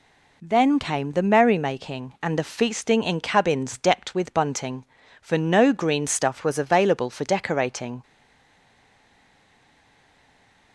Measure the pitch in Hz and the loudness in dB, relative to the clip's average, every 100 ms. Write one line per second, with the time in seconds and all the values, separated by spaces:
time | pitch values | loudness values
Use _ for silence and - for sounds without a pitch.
0 | _ _ _ _ 165 226 269 294 - 147 | _ _ _ _ 0 2 4 2 0 -4
1 | 143 160 196 214 233 190 143 135 - 131 | -2 0 4 4 6 2 0 -6 -10 -12
2 | 127 - 170 160 156 - 233 220 - 226 | -12 -8 -2 -2 -4 -2 -2 -2 0 0
3 | 202 165 - 208 180 139 131 - 180 - | 0 -4 0 2 2 -2 -4 -2 0 0
4 | - 185 175 165 147 135 127 127 - _ | -2 -6 -2 -2 -2 -4 -8 -10 -16 _
5 | _ - - 160 160 190 254 220 165 147 | _ -20 -4 -2 2 4 4 2 0 -2
6 | 147 - 131 - 156 143 139 175 202 165 | -2 -2 -2 0 -4 -2 2 2 4 0
7 | 123 - 143 190 - 147 127 - 120 123 | -2 -6 -2 -2 -2 -2 -2 -6 -10 -12
8 | _ _ _ _ _ _ _ _ _ _ | _ _ _ _ _ _ _ _ _ _
9 | _ _ _ _ _ _ _ _ _ _ | _ _ _ _ _ _ _ _ _ _
10 | _ _ _ _ _ _ _ | _ _ _ _ _ _ _